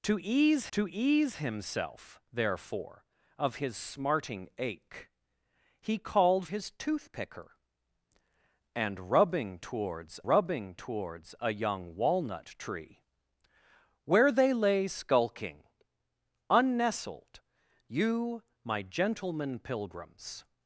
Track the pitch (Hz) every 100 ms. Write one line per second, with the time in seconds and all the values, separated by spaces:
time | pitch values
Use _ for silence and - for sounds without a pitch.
0 | - 214 170 262 302 302 196 - 202 180
1 | 262 302 294 - 143 107 - 107 80 -
2 | - - _ 117 110 90 - 104 78 -
3 | _ _ _ - 143 - 139 107 - 143
4 | 139 151 - 104 92 - 123 90 _ -
5 | - _ _ _ _ _ _ _ - 220
6 | - 208 180 185 170 202 - _ - 311
7 | - - 98 - 82 _ _ _ _ _
8 | _ _ _ _ _ _ _ 120 107 95
9 | 92 131 190 165 104 90 - 117 101 82
10 | 82 - 101 170 175 147 98 90 - 110
11 | 90 85 - - 117 104 107 98 87 85
12 | 127 185 139 85 - - - 90 78 -
13 | _ _ _ _ _ _ _ _ _ _
14 | - 190 277 247 262 247 208 196 190 -
15 | - 127 117 - 95 73 _ _ _ _
16 | _ _ _ _ _ 214 262 240 233 -
17 | - 73 _ - _ _ _ _ _ 120
18 | 220 233 233 233 _ _ 120 107 95 -
19 | 202 220 190 156 139 123 - 120 101 85
20 | 80 - - - _ _